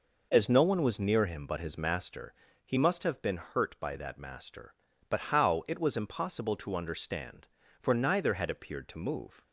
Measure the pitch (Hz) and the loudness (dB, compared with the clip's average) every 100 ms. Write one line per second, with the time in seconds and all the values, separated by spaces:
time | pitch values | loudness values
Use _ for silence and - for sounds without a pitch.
0 | _ _ _ 120 104 123 175 185 139 104 | _ _ _ 4 8 6 6 4 2 2
1 | 101 110 95 80 71 76 82 80 78 90 | 2 4 2 -2 -6 -4 -4 -2 -2 -2
2 | - - 58 _ _ _ _ 127 160 175 | -4 -10 -14 _ _ _ _ 2 2 2
3 | 175 135 104 90 - 127 110 - 73 69 | -4 -2 -4 -4 -4 -2 -2 -2 -6 -6
4 | 71 65 67 65 - - 57 _ _ _ | -8 -10 -14 -12 -14 -14 -18 _ _ _
5 | _ 104 - 147 117 82 - 165 160 117 | _ -4 2 4 4 2 -2 0 0 0
6 | 104 - 180 - 110 104 - 90 82 80 | -6 -6 -6 -2 -2 -2 -2 -4 -2 -6
7 | - 85 67 - - _ _ _ - 120 | -4 -6 -8 -14 -20 _ _ _ 0 2
8 | 135 196 143 92 85 - - 71 69 80 | 2 2 0 0 -2 -4 -6 -8 -8 -6
9 | 101 151 53 - _ | -4 -4 -8 -18 _